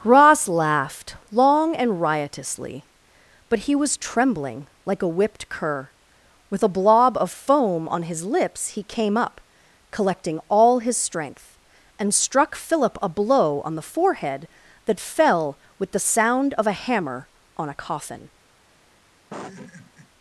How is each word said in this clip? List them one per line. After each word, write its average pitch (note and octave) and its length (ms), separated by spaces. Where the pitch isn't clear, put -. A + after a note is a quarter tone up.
Ross D4 440
laughed D3+ 680
long D4 460
and A#3 260
riotously, C#3+ 880
but A3+ 100
he C#4+ 160
was C#4+ 220
trembling D3 680
like G3 200
a F#3+ 40
whipped F#3 400
cur. C#3+ 420
With G3+ 140
a G3 120
blob A3 420
of F3+ 120
foam G3+ 580
on E3+ 160
his E3 220
lips A#3 440
he - 120
came G#3 340
up, - 240
collecting F3+ 480
all A#3 300
his A#3 180
strength, - 560
and G#3 160
struck - 400
Philip D4 440
a G3+ 100
blow G3+ 520
on D#3+ 140
the D#3 80
forehead E3+ 640
that G3+ 120
fell E3+ 600
with G3 140
the G3+ 80
sound B3+ 560
of G#3+ 100
a G#3 160
hammer D3 460
on D#3 140
a C#3 60
coffin. B2+ 560